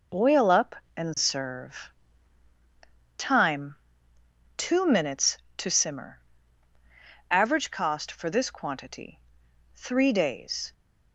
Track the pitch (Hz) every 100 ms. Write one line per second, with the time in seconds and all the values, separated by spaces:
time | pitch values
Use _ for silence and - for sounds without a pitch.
0 | _ 180 247 294 208 180 247 - _ -
1 | 165 151 - 139 131 127 135 - - _
2 | _ _ _ _ _ _ _ _ - _
3 | _ - - 262 175 143 143 147 _ _
4 | _ _ _ _ _ - - 349 370 208
5 | 151 139 - - _ - 190 - 165 139
6 | 127 - _ _ _ _ _ _ _ -
7 | - - _ 180 220 302 - - 165 151
8 | - - 165 202 254 - 151 135 - -
9 | - - _ _ _ _ _ - - 247
10 | 269 202 147 101 - - - _ _ _
11 | _